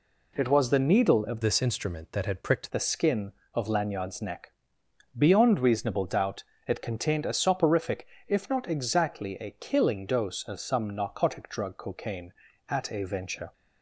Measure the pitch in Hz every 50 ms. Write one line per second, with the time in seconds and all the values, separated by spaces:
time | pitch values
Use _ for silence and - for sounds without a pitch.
0 | _ _ _ _ _ _ _ - 135 123 139 143 135 123 139 135 131 143 185 240
1 | 247 175 131 110 107 - 117 110 113 107 - - 127 123 - - - 98 87 80
2 | 80 _ - 101 90 101 98 - - - 135 - - - - 110 - - - -
3 | - 160 131 110 101 98 _ _ _ _ _ 120 104 104 110 104 104 104 101 95
4 | 92 92 - - 110 95 87 - - _ _ _ _ _ _ _ _ _ _ _
5 | _ _ _ 117 143 160 185 208 240 240 208 139 123 127 113 107 - 120 92 101
6 | 95 90 - 104 98 98 98 - - _ _ _ _ - 120 - - - 113 110
7 | - 151 156 151 - 110 117 - - 185 180 180 - 151 165 165 - - 104 -
8 | - - - - - - 202 202 - - 269 262 - 190 165 147 127 120 - 175
9 | 165 147 - - 104 98 95 - 110 101 - _ - - - 285 240 143 107 98
10 | 98 98 127 123 107 95 - - - - 101 - - - 131 120 110 104 101 104
11 | 101 98 - - - 156 - - - - - - 104 95 95 - - 104 92 -
12 | - 110 98 90 87 90 _ _ _ _ _ _ _ - 147 135 - - 113 104
13 | 98 92 101 92 92 92 - - 82 - _ _ _ _ _ _